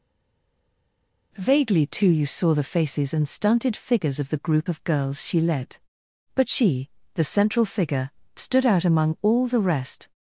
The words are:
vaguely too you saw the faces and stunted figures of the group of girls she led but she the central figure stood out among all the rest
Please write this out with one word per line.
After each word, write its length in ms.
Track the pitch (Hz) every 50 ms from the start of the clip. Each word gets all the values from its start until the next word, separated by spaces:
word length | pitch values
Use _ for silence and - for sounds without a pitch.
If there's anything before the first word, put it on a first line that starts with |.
| _ _ _ _ _ _ _ _ _ _ _ _ _ _ _ _ _ _ _ _ _ _ _ _ _ _ _
vaguely 500 | - 180 240 269 302 269 - 202 165 147
too 240 | - - - 208 185
you 160 | 170 156 147
saw 260 | 143 - - 180 165
the 100 | 156 147
faces 520 | 139 - - 175 160 143 - 147 143 135 -
and 120 | 156 151
stunted 480 | - - - - 208 233 233 - 262 214
figures 440 | - - - 247 220 - 143 131 139
of 100 | 143 -
the 80 | -
group 320 | 143 - - 156 156 -
of 160 | - 160 -
girls 400 | _ - 156 143 139 135 139 -
she 160 | - - - 165
led 380 | 165 170 160 135 131 _ - - _ _ _ _ _ _ _ _ _ _ _
but 140 | - 262 -
she 400 | - - 262 185 135 127 135 _ - - - - _
the 80 | -
central 420 | 156 - - 202 202 214 - 233 226
figure 460 | - - - 175 - 147 135 131 139 _ - - - _
stood 320 | - - - - 262 247
out 160 | 247 202 175
among 340 | 175 175 165 156 156 156 156 _
all 240 | - 214 226 247 254
the 140 | 240 247 226
rest 500 | 196 185 160 135 131 - - - - _ _ _ _